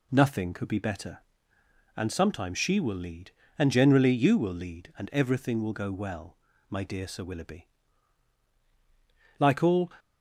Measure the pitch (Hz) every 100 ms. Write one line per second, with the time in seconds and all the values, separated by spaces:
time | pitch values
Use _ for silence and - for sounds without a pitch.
0 | _ 127 139 110 90 87 - 107 107 95
1 | - 78 _ _ _ _ _ _ _ -
2 | 110 - 202 - 90 92 - 202 135 92
3 | 87 82 92 _ _ - 139 123 139 135
4 | 131 127 147 233 104 90 90 82 - -
5 | 101 143 127 127 - 113 110 104 101 95
6 | 101 85 85 _ _ _ _ 98 98 95
7 | 92 - 90 87 80 80 _ _ _ _
8 | _ _ _ _ _ _ _ _ _ _
9 | _ _ _ _ 143 139 170 180 175 -
10 | _ _